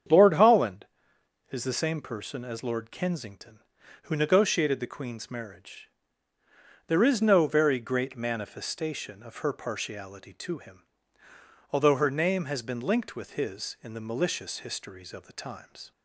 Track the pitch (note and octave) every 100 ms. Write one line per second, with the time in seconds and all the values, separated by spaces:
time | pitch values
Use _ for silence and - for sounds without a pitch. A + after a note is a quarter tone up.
0 | - D#3+ G3+ D#3 A3 G#3+ A2+ F#2+ - _
1 | _ _ _ _ _ B2+ B2+ B2 D#3+ D#3+
2 | - G#2+ - B2+ B2 A#2 B2 A#2 A2 -
3 | F3+ E3+ G#2 G2 - G#2+ _ _ - -
4 | - D3+ D3+ F#3 G#3 - D3+ B2+ A#2+ -
5 | B2+ A2+ - A#2+ A2 F#2 - - - _
6 | _ _ _ _ _ _ - - _ E3
7 | B3+ A3+ G#3+ F#3+ D3+ D3+ D#3 C3 A2+ B2+
8 | B2+ B2 A#2+ A2+ G#2 - - - D#3+ D3+
9 | - G2 A#2 - D3+ C3+ - G#2+ - G#2
10 | F#2+ G2 - F2+ - E3 - F#2+ _ _
11 | _ _ - - - _ _ C#3+ D3 C3+
12 | C#3+ C#3+ E3+ F#3+ C#3+ C#3 A2+ A#2+ C3+ A#3+
13 | - A#2+ G2 - A#2+ G2 - - A#2 A2
14 | A2 A#2+ E3+ - F#2 - A#2 - - F#2+
15 | F2+ G2 - - C3+ A2 - - - _